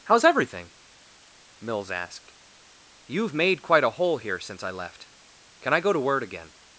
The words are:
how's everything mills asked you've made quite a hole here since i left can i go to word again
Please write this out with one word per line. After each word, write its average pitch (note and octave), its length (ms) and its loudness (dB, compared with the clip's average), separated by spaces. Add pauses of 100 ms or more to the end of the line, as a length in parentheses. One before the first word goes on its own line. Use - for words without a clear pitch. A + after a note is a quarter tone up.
how's A#3 200 6
everything C#3 480 2 (880)
mills G#2 320 -4
asked - 420 -8 (720)
you've F3 280 -4
made E3+ 280 0
quite D#3 220 4
a A#2 80 2
hole E3+ 260 0
here G2+ 220 -6
since G2+ 240 -12
i F#2 80 -6
left F#2 360 -12 (540)
can C3 120 0
i E3+ 60 2
go G3 140 0
to D#3+ 60 2
word C3+ 240 0
again F2 300 -14 (240)